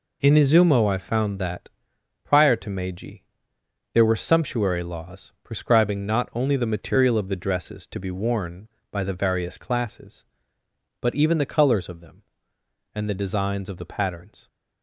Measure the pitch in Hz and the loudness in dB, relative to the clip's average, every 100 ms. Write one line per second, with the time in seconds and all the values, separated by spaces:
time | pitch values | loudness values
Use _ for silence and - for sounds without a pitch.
0 | _ _ 139 151 139 160 180 127 107 95 | _ _ 4 6 6 6 6 4 4 0
1 | - 110 107 98 90 90 - _ _ _ | 0 0 0 -2 -4 -6 -12 _ _ _
2 | _ _ _ 143 151 117 - 95 92 87 | _ _ _ 4 4 2 -2 -4 -4 -6
3 | 98 98 _ _ _ _ _ _ _ 117 | -14 -16 _ _ _ _ _ _ _ 2
4 | 113 110 - 165 156 117 98 87 87 85 | 2 2 2 2 2 -2 0 -2 -4 -8
5 | 85 90 - _ _ 110 - 113 104 101 | -10 -16 -20 _ _ -12 2 2 2 -2
6 | 98 110 - 120 135 139 117 110 - 131 | -2 -2 -2 -4 -2 0 0 -2 -2 2
7 | 127 113 95 95 98 90 - - - 104 | 2 0 -2 -4 -2 -4 -6 -14 -10 -8
8 | 92 92 113 117 87 87 107 _ _ 101 | -6 -4 -2 -2 -4 -10 -18 _ _ -6
9 | 95 92 98 92 87 - - 120 120 - | -4 -2 -2 -2 -4 -10 -4 -4 -4 -10
10 | 104 - _ _ _ _ _ _ _ _ | -20 -20 _ _ _ _ _ _ _ _
11 | 123 139 151 160 139 - 147 107 - 85 | -4 0 0 2 0 2 2 2 -2 -14
12 | 82 82 _ _ _ _ _ _ _ 107 | -16 -20 _ _ _ _ _ _ _ -6
13 | 107 95 98 101 98 101 95 92 - - | -4 -2 -2 0 -2 -4 -6 -10 -10 -4
14 | 98 87 92 - _ _ _ _ | -4 -4 -18 -20 _ _ _ _